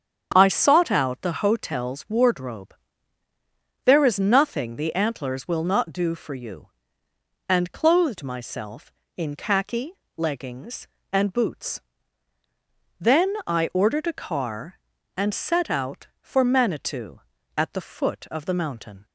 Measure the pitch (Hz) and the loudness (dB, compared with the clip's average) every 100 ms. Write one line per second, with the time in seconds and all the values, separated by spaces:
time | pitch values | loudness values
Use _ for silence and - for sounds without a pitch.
0 | _ _ _ 185 196 - - 302 - 185 | _ _ _ 6 6 4 4 4 4 0
1 | 131 127 180 156 208 226 - 123 123 139 | 0 -2 -4 0 0 0 -2 -4 -4 -6
2 | - 220 247 185 131 107 95 _ _ _ | -4 2 2 2 -8 -8 -12 _ _ _
3 | _ _ _ _ _ _ _ _ - 285 | _ _ _ _ _ _ _ _ 4 6
4 | 285 202 196 247 302 160 117 117 160 180 | 6 2 4 4 4 -2 -6 -4 -4 0
5 | 214 226 135 131 - 165 170 214 - 160 | -2 -2 -4 -4 -2 -2 0 0 -2 -4
6 | 175 165 - 135 120 82 - _ _ _ | -4 -4 -8 -10 -8 -12 -14 _ _ _
7 | _ _ _ _ - 185 180 - 320 349 | _ _ _ _ 0 0 0 2 4 4
8 | 330 202 135 123 - 135 107 113 - _ | 2 -2 -8 -8 -8 -8 -8 -10 -16 _
9 | _ - 156 143 - 196 190 233 285 392 | _ -6 -6 -6 0 0 0 -4 -6 -12
10 | _ - 165 139 131 123 185 - - _ | _ -4 -2 -2 -8 -10 -12 -14 -16 _
11 | _ 196 202 240 208 - - - _ _ | _ 0 2 0 -2 -4 -12 -12 _ _
12 | _ _ _ _ _ _ _ _ _ _ | _ _ _ _ _ _ _ _ _ _
13 | 185 285 381 415 - 170 165 185 208 302 | 4 4 4 -2 -2 0 0 2 2 0
14 | 339 - - 160 123 107 151 - _ _ | -4 -8 -6 -4 -2 -6 -10 -16 _ _
15 | _ - 202 - - 339 339 151 131 - | _ -4 -2 -2 -2 -2 0 -2 -2 -8
16 | - _ _ 262 247 262 233 151 - 131 | -18 _ _ 2 4 4 2 -2 -6 -6
17 | 101 69 _ _ _ - 160 190 - - | -8 -14 _ _ _ -4 -2 -4 -8 -2
18 | 254 - - 151 156 180 156 120 - 98 | -2 -2 -8 -6 -2 -2 -2 -6 -12 -16
19 | - | -18